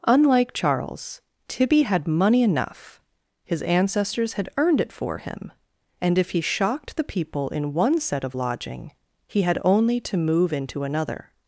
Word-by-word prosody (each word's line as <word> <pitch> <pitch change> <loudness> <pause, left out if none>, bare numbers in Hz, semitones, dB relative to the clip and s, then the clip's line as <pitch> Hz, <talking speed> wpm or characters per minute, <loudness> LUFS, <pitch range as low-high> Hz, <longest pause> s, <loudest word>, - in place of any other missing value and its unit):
Unlike 250 -1 +5
Charles, - - -3 0.3
Tibby 300 +4 +3
had 180 - -1
money 195 +10 +4
enough; 200 -10 -2 0.5
his 170 - -3
ancestors 200 +5 0
had 195 -2 -4
earned 305 +1 +4
it - - -4
for - - -6
him, - - -11 0.5
and 175 0 +1
if 185 -1 +1
he 170 - 0
shocked 220 - -2
the 315 - -1
people 155 - -4
in 145 -1 -4
one 245 - +2
set 145 - -3
of 130 -1 -6
lodging 120 - -6 0.3
he 205 - 0
had 175 -1 +1
only 225 +6 +3
to 200 - -4
move 165 +1 +1
into 140 0 -4
another. 150 +3 -4
185 Hz, 160 wpm, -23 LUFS, 155-240 Hz, 0.5 s, Unlike